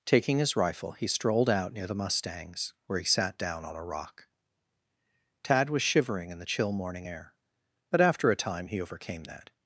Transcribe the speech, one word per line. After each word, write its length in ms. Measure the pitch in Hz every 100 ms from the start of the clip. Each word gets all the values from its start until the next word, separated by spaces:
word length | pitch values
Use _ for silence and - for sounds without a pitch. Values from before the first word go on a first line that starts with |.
Taking 340 | - 123 127 139
his 160 | 147
rifle, 380 | - 87 - 90
he 140 | - 101
strolled 420 | - 117 110 123
out 240 | 101 92
near 140 | 113 92
the 80 |
mustangs, 760 | 101 95 - 90 85 82 87 - _ -
where 120 | 92
he 60 |
sat 320 | 87 - 92 -
down 260 | 90 82
on 120 | 80
a 80 | 80
rock. 440 | 85 78 76 - - _ _ _ _ _ _ _ _ _ _ _
Tad 260 | - 131 139
was 120 | 147
shivering 480 | - 160 127 98 87
in 100 | 87
the 60 |
chill 280 | 90 - 104
morning 360 | 101 90 90
air, 280 | 90 82 82 _ _ _ _ _ _
but 100 | 170
after 300 | 180 - 131
a 40 |
time 320 | 101 104 87 87
he 140 | 98
overcame 440 | 87 82 - 85
that. 240 | 73 69 - _